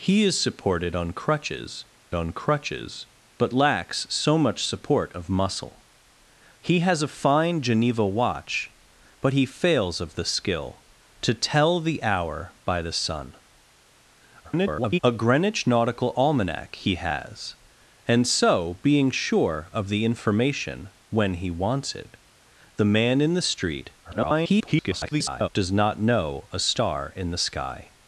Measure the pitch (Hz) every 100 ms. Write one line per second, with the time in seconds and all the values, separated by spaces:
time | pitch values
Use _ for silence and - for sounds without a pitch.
0 | - 202 202 - 120 - - 87 87 87
1 | 87 - - 151 - 65 57 - - _
2 | _ 87 82 - - 147 - 64 57 -
3 | - _ _ _ 117 123 143 104 85 -
4 | - - - 160 135 - - 101 - 139
5 | 80 90 85 95 95 - - - _ _
6 | _ _ _ _ - _ - 175 180 165
7 | 147 - 147 147 165 170 123 110 120 117
8 | 101 101 120 73 - - - _ _ _
9 | - _ 135 139 127 - 180 147 90 -
10 | 82 - 85 - - 82 65 - _ _
11 | _ - - 113 - 147 156 175 160 147
12 | 113 95 85 76 80 - - 87 82 -
13 | - 78 65 - _ _ _ _ _ _
14 | _ _ _ - - 160 196 76 117 175
15 | 123 113 117 135 202 220 - 120 117 120
16 | 123 - 139 143 92 76 - - 107 90
17 | 90 73 - - - - - _ _ _
18 | - 120 123 - 233 123 85 90 143 143
19 | 135 - - 214 110 78 78 113 98 104
20 | 113 117 - 104 131 139 - 64 98 _
21 | _ 107 101 87 92 85 98 139 139 -
22 | - - _ _ _ _ - - 104 107
23 | 117 135 151 180 - - 90 69 - -
24 | - - - 156 170 202 - 156 - 87
25 | - 151 135 65 98 - 90 98 104 -
26 | 110 117 78 69 - - - - 107 69
27 | 69 - 90 87 - - 65 60 - _